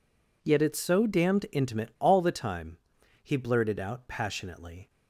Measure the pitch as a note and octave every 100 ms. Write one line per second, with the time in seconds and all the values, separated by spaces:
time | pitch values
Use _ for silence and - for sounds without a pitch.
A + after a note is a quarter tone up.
0 | _ _ _ _ D#3 D3 D#3 - - F3+
1 | A3+ F#3+ F3 G3+ - D3 C3 A2 A2 _
2 | D3 F#3+ F3 - A2 E2+ D#2+ E2+ _ _
3 | _ _ - C#3 A#2+ A#2+ A2 G2 F#2+ B2
4 | - - G#2 - F#2+ D#2 E2+ F2 F#2 _